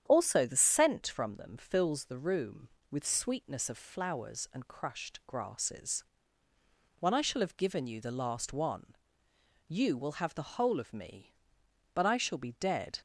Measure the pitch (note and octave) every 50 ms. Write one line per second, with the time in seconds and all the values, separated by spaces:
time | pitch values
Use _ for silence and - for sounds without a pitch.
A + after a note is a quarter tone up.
0 | _ - C#4 E4 F4 - - D#3+ B2+ A2+ B2+ - - - - - D#4 D#4+ G#3 -
1 | - - - - A#2 G#2+ G2+ - - - G2+ A#2+ - - - F#3 F3+ E3 D3+ C#3
2 | - _ B2+ B2+ C#3 F3 F#3+ E3+ B2 G#2 G2+ - B2+ - - _ _ _ C#3 D3
3 | - - - - - A#3+ B3+ B3+ _ - C#3 A#2+ - - A#2 - - - - F#3
4 | F#3 F3+ E3 B2 G#2+ A2 A2+ - - - - D#3+ - - - - - C#3 - -
5 | - - - - _ - - B2 G2+ G2 G#2+ - - - A#2 - - - - -
6 | - _ _ _ _ _ _ _ _ _ _ _ _ _ _ _ _ _ _ _
7 | - F3+ A3 C#4 D4 - - C#4 G3+ E3+ - - F#3 F#3+ - E3+ C3 A#2+ A2+ A2
8 | A2 A#2+ B2 C3 B2+ A#2+ A#2 A#2+ - - - C#3 D#3+ D3+ G#2 F2+ - - - _
9 | _ _ _ _ _ _ _ _ _ _ _ _ _ _ D#3 G3 C4+ A#3+ C#3+ A#2+
10 | C#3 D3 D3 - F3 D#3+ - - C#3+ - - - B3 B3 A3+ C#3 A2+ - - G#2+
11 | F2 - - F#2+ - _ _ _ _ _ _ _ _ _ _ _ _ _ _ E3
12 | F3+ G3+ A#3 A#3+ - - F3+ C#3 B2+ A#2+ A#2 _ - F#3+ F3 A2+ F#2 - - -